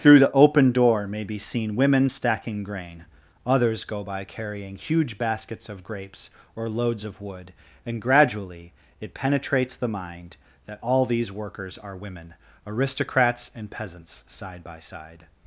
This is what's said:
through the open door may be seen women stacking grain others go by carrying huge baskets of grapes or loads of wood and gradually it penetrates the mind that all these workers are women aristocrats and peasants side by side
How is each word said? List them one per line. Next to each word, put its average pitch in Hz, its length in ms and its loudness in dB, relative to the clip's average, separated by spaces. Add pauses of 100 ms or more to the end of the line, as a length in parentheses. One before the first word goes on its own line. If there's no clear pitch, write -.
through 147 160 12
the 135 140 8
open 139 400 6
door 117 340 4
may 104 180 -6
be 104 140 -6
seen 107 380 -4
women 135 340 4
stacking 110 560 -4
grain 87 400 -10 (420)
others 120 380 2
go 104 220 -6
by 98 220 -8
carrying 101 500 -10
huge 147 420 -2
baskets 113 520 -4
of 98 120 -12
grapes 98 480 -10 (260)
or 113 140 -4
loads 113 340 -2
of 101 160 -10
wood 92 320 -12 (320)
and 117 160 -4
gradually 104 720 2 (260)
it 107 160 -10
penetrates 135 600 0
the 123 120 -4
mind 87 500 -10 (300)
that 107 160 -12
all 127 240 2
these 117 240 0
workers 98 480 -10
are 98 160 -12
women 90 400 -12 (320)
aristocrats 120 880 0
and 107 160 -10
peasants 87 560 -12
side 90 360 -12
by 82 160 -14
side 80 460 -16 (200)